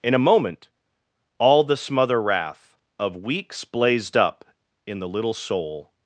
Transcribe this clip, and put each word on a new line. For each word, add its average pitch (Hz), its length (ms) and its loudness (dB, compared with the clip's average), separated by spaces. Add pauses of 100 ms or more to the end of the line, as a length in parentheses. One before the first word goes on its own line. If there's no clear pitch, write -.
In 123 120 2
a 127 40 4
moment 135 480 2 (680)
all 143 260 6
the 143 140 0
smother 131 440 0
wrath 92 540 -4 (220)
of 98 180 -4
weeks 123 500 -8
blazed 120 520 0
up 92 260 2 (440)
in 101 120 -10
the 92 80 -8
little 113 280 -4
soul. 78 560 -8 (140)